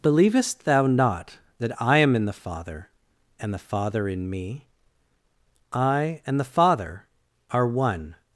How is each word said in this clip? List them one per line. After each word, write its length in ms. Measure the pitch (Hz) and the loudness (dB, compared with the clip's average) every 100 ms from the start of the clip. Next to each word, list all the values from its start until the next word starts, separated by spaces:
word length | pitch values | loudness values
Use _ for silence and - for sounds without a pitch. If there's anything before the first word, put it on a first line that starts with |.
Believest 640 | 151 151 208 254 240 - | 2 4 4 4 0 -6
thou 220 | - 139 135 | 0 2 4
not 500 | 127 127 87 - - _ _ | 2 2 -2 -12 -20 _ _
that 200 | 117 - | -6 -4
I 180 | 117 147 | 2 4
am 180 | 147 | 4
in 100 | 120 | 2
the 80 | 104 | 0
Father, 560 | - 95 82 82 80 - _ _ _ _ _ | -6 -10 -10 -10 -14 -16 _ _ _ _ _
and 140 | 107 | -8
the 60 | 98 | -8
Father 480 | - 104 104 107 101 | -6 -4 -2 -2 -4
in 240 | 92 92 | -4 -6
Me? 340 | 95 92 139 _ _ _ _ _ _ _ _ _ _ _ | -8 -10 -12 _ _ _ _ _ _ _ _ _ _ _
I 500 | 127 131 139 156 156 | -2 0 0 -2 -6
and 140 | - 139 | -4 -4
the 120 | 131 | -2
Father 540 | - 175 143 82 87 _ _ _ _ _ | 2 4 2 -4 -12 _ _ _ _ _
are 160 | 123 120 | 0 0
one. 480 | 120 131 90 78 82 _ | 0 -2 -2 -10 -18 _